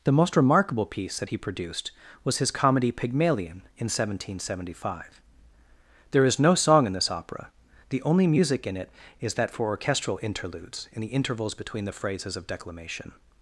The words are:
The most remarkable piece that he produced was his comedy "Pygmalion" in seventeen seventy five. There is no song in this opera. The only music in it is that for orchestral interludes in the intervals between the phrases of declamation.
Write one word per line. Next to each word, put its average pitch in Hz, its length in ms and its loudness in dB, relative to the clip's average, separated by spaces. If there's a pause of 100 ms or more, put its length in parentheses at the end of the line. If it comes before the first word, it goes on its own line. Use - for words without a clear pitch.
The 143 80 2
most 156 240 4
remarkable 139 520 4
piece - 320 -8
that 101 100 -6
he 110 80 -4
produced 90 560 -8 (320)
was 135 140 -2
his 135 140 0
comedy 131 380 4
"Pygmalion" 120 760 -2 (140)
in 113 120 -4
seventeen 104 500 -4
seventy 90 460 -8
five. 87 340 -8 (920)
There 135 120 6
is 127 160 2
no 165 160 6
song 156 300 6
in 95 80 -2
this 92 180 -2
opera. - 380 -8 (400)
The 131 140 -4
only 180 220 6
music 151 400 4
in 95 120 -4
it - 160 -10 (260)
is 110 140 -4
that 117 160 0
for 113 180 -2
orchestral 107 540 -2
interludes 90 720 -8
in 113 80 -8
the 110 140 -8
intervals 117 420 -2
between 104 300 -8
the 98 120 -8
phrases 98 380 -6
of 92 100 -10
declamation. 85 680 -12 (280)